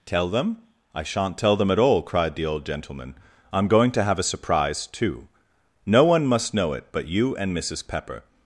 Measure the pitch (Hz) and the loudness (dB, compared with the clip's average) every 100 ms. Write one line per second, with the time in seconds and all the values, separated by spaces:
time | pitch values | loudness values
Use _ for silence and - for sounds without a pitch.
0 | - 90 90 110 196 226 _ _ _ - | -2 -2 0 -2 -2 -6 _ _ _ -10
1 | 78 104 95 85 107 104 98 95 135 98 | -6 -4 -4 0 2 4 2 4 4 2
2 | - 90 82 76 78 78 71 73 - 69 | 0 0 0 -2 -4 -4 -6 -10 -10 -14
3 | 64 - _ _ _ 95 98 110 123 123 | -14 -16 _ _ _ -2 4 6 6 2
4 | 101 92 - - - 82 73 76 - - | 0 0 -2 -6 0 0 0 -4 -10 -4
5 | 110 60 - _ _ _ _ _ - 113 | -4 -4 -14 _ _ _ _ _ 2 6
6 | 160 165 139 117 - 107 85 65 - 80 | 6 4 2 0 0 -2 -2 -4 -6 -8
7 | 71 92 131 - 98 87 - 76 - 80 | -4 -2 -2 -2 -4 -4 -6 -10 -8 -8
8 | - 58 _ _ | -8 -16 _ _